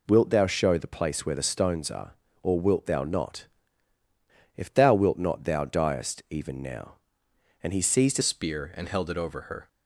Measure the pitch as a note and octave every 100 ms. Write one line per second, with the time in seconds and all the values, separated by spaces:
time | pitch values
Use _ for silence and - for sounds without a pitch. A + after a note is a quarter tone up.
0 | - A2 G#2 A2 F#2+ - G2 E2+ - -
1 | D#2+ C#2+ - C#2 - - F#2 E2 D2+ G1+
2 | G1+ _ _ _ F#2+ F2 F#2 F#2+ - D2+
3 | C#2+ F2+ C2 - - _ _ _ _ _
4 | _ _ _ _ _ - D#2 - C#3 G#2
5 | G2 - F2+ D#2+ - D#2 C#2 E2+ D#2 C2
6 | - - - D#2 D2 C2+ C2 A#1+ G1+ -
7 | _ _ _ _ _ _ F2+ F#2+ F2+ -
8 | C3+ - - - E2+ D2+ D2 - F2 G2
9 | E2+ F2 E2 C#2 - - - _